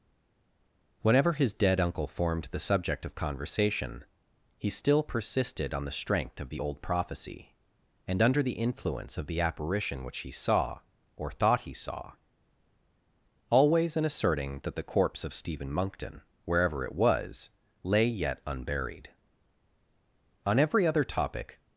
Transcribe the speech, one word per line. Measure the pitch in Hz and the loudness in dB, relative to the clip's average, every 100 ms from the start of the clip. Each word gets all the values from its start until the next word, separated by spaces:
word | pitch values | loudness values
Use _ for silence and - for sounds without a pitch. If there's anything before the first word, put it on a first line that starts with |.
| _ _ _ _ _ _ _ _ _ _ | _ _ _ _ _ _ _ _ _ _
Whenever | 110 127 156 | 4 4 4
his | 151 127 | 2 0
dead | - 98 90 | 4 4 4
uncle | 87 82 73 | 2 0 -4
formed | - 85 82 - | 0 0 0 -4
the | 78 | -2
subject | - 98 85 73 - | 2 2 0 -4 -6
of | |
conversation, | - 78 69 73 - 104 - 60 57 - _ _ _ _ _ | -4 -4 -2 -4 0 0 0 -6 -10 -16 _ _ _ _ _
he | 104 | -2
still | - - 147 | 0 4 2
persisted | 151 117 - - 127 - 69 | 2 -4 0 0 0 -2 -4
on | 71 | -2
the | 71 | -4
strength | - - 98 64 - | -4 0 0 -2 -8
of | 67 | -8
the | 71 | -4
old | 73 71 | -6 -6
prophecy, | - 87 87 - - - - _ _ _ _ _ - | -2 -2 -2 -6 -6 -8 -18 _ _ _ _ _ -4
and | 95 | 2
under | 117 139 | 4 4
the | 131 | 0
influence | 95 117 - - 64 53 - | 0 -2 -2 -4 -4 -6 -6
of | 76 | -4
the | 82 | 0
apparition | 82 - 78 101 - 69 | 0 -2 -2 -2 -2 -6
which | 64 - | -8 -8
he | - | -6
saw, | - - 101 62 - _ _ _ - | -2 2 2 0 -6 _ _ _ -8
or | 76 | -8
thought | - 107 120 | 0 2 2
he | - | -2
saw | - - - - - _ _ _ _ _ _ _ _ _ _ _ _ _ | -4 -4 -6 -10 -18 _ _ _ _ _ _ _ _ _ _ _ _ _
always | 123 147 165 165 165 | 4 6 4 2 0
in | |
asserting | 156 - 92 76 69 69 | 0 2 2 2 -2 -4
that | - - | -4 -6
the | |
corpse | - 104 90 - | -2 2 2 0
of | 76 | -4
Stephen | - - 73 69 | -4 -4 -6 -4
Monkton, | 76 95 - 71 - _ _ | -2 -2 -4 -10 -10 _ _
wherever | - 85 87 71 | 0 2 2 0
it | 64 | -6
was, | 80 117 65 50 - - _ _ _ | 2 2 2 -2 -8 -10 _ _ _
lay | 90 104 | 0 4
yet | 120 110 76 67 - | 4 2 -2 -2 -6
unburied. | 65 64 71 62 76 - _ _ _ _ _ _ _ _ _ _ _ _ _ 101 | -6 -4 -4 -4 -10 -20 _ _ _ _ _ _ _ _ _ _ _ _ _ 0
On | 110 | 2
every | 156 220 170 | 4 4 2
other | 156 135 | 2 0
topic | - 73 57 - - _ | -2 -2 -4 -10 -16 _